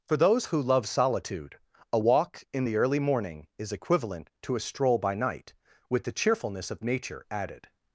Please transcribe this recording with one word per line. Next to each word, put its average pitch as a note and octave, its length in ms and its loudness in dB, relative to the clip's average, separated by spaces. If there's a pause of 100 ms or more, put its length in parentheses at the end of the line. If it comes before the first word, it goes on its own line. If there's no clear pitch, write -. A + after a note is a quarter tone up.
For D#3 100 0
those G3+ 300 4
who D#3+ 120 0
love B2+ 280 2
solitude, G#2+ 720 -2 (340)
a A#2 60 4
walk B2 560 2
in C3 100 0
the A2+ 140 0
early C3 240 2
morning G2+ 480 -2 (100)
is G#2 140 -6
equivalent G2+ 580 -2 (120)
to C3 120 -4
a A#2 60 -2
stroll B2 400 0
by G2 160 0
night, G#2+ 380 -4 (340)
with A#2+ 160 0
the A#2 80 -4
cheerfulness A2 580 -2
of G#2 120 -10
nature B2+ 500 -6
added. F#2+ 380 -8 (240)